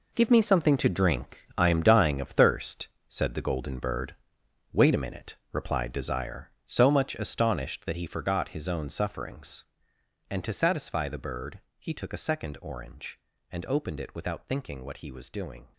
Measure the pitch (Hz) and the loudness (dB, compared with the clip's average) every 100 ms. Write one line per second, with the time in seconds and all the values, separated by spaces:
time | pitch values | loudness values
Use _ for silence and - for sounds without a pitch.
0 | _ - 226 233 214 180 151 143 113 87 | _ 0 6 6 8 6 6 4 2 4
1 | 92 67 - - _ - 87 82 92 113 | 4 2 -4 -16 _ 2 4 6 6 6
2 | 80 69 69 - 113 57 - - - _ | 6 2 -2 4 4 4 -6 -8 -10 _
3 | _ - 65 58 71 65 65 64 64 60 | _ -2 -2 -2 -2 -2 -2 -4 -4 -4
4 | 67 - _ _ _ _ _ - 147 104 | -6 -12 _ _ _ _ _ 4 4 4
5 | 64 - - - _ - - 65 60 67 | -2 -8 -14 -18 _ -6 -2 -2 -2 -4
6 | 65 65 58 58 65 _ _ - 127 143 | -2 -4 -4 -10 -14 _ _ 4 6 4
7 | 131 - 107 - 113 87 67 - - 82 | 0 -2 -2 0 0 0 -4 -6 -6 -6
8 | 85 82 80 98 - 80 82 85 73 - | -4 -4 -2 -2 -4 -6 -4 -4 -4 -2
9 | 104 - 58 - - - - _ _ _ | -2 -4 -10 -8 -8 -8 -12 _ _ _
10 | _ _ _ 98 98 104 165 170 - 82 | _ _ _ -4 -2 0 0 0 -2 -2
11 | 71 69 69 62 67 - _ _ - 156 | -4 -6 -6 -6 -8 -12 _ _ -10 -8
12 | - - - 156 76 76 80 62 57 - | -6 -4 -4 -4 -6 -8 -10 -10 -10 -14
13 | - - _ _ _ 90 - 143 - 76 | -14 -16 _ _ _ -8 -2 -2 -2 -8
14 | 67 80 82 82 _ 139 - 67 65 - | -8 -6 -6 -8 _ -6 -6 -10 -10 -10
15 | 76 64 62 104 85 60 - | -10 -12 -10 -8 -8 -10 -18